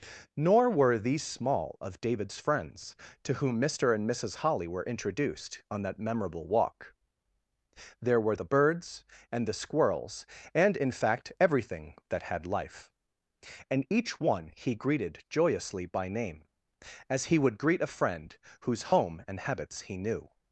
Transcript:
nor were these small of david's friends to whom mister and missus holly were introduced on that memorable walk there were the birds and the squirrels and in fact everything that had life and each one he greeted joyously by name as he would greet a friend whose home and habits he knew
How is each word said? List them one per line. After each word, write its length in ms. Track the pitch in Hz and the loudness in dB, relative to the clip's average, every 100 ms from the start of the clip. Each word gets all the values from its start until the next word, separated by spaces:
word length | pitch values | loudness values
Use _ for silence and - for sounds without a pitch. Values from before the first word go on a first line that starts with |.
| - - - | -18 -20 -10
nor 360 | - 160 220 247 | 0 6 6 6
were 260 | 175 131 117 | 6 6 6
these 240 | 113 151 | 2 -2
small 560 | - - 123 120 76 - | -4 -4 0 0 -2 -8
of 220 | 98 90 | -12 -6
david's 380 | 113 117 98 - | -4 -2 -4 -4
friends 560 | - 147 78 - - - - - | 0 0 -2 -14 -18 -18 -20 -12
to 140 | - | -4
whom 240 | 127 139 117 | 0 0 2
mister 340 | 143 - 131 | 0 2 2
and 140 | 107 107 | 2 0
missus 340 | 120 107 - | -2 -4 -2
holly 260 | 156 131 85 | 0 0 -2
were 160 | 90 | -4
introduced 760 | - 113 104 95 139 - - - _ | -4 -4 -4 -2 -2 -4 -12 -16 _
on 140 | 104 | -4
that 160 | 98 92 | -4 -4
memorable 480 | 110 117 95 82 80 | -4 -2 -4 -6 0
walk 480 | 110 - _ - _ _ _ _ _ _ _ _ - - _ | 2 2 _ -20 _ _ _ _ _ _ _ _ -20 -20 _
there 180 | 117 120 | 2 4
were 160 | 107 | 4
the 140 | 101 90 | -2 2
birds 560 | 139 147 170 - - _ - _ | 4 4 2 -8 -18 _ -20 _
and 160 | 120 | -2
the 60 | 110 | -2
squirrels 760 | 107 - 147 123 78 64 - - - - | -4 -4 2 2 2 -6 -14 -16 -20 -4
and 220 | - 202 185 | 2 2 2
in 160 | 135 | -2
fact 400 | - 117 120 - - | 0 0 0 -6 2
everything 600 | 185 139 - 85 78 - _ | 4 4 -2 -10 -10 -18 _
that 240 | 90 - | -6 -4
had 160 | 87 87 | -6 -4
life 460 | 98 73 - - _ _ _ _ _ - - - | -4 -6 -14 -20 _ _ _ _ _ -20 -20 -2
and 160 | 135 - | -2 2
each 320 | 220 233 - | 0 0 -2
one 320 | 165 98 80 | 0 0 -4
he 180 | - - | -6 -4
greeted 520 | 110 131 147 87 - _ | -2 0 0 -2 -8 _
joyously 560 | 147 170 104 - 95 | 0 2 0 -4 -8
by 220 | 87 98 92 | -4 -4 -4
name 380 | 107 107 76 _ _ _ _ - - - | -4 -6 -8 _ _ _ _ -20 -20 -4
as 160 | 131 | -4
he 120 | - 165 | 2 4
would 220 | 135 104 | 4 4
greet 220 | 147 180 | 0 2
a 140 | 147 | -2
friend 420 | - 127 82 78 - - - | 0 -2 -2 -10 -20 -20 -6
whose 340 | - 113 - | -2 -2 4
home 300 | 180 95 82 - | 4 4 -6 -10
and 120 | 98 | -8
habits 420 | - 95 76 - | -4 -6 -6 -10
he 160 | - 95 | -10 -6
knew 320 | 104 90 - _ _ | -4 -4 -8 _ _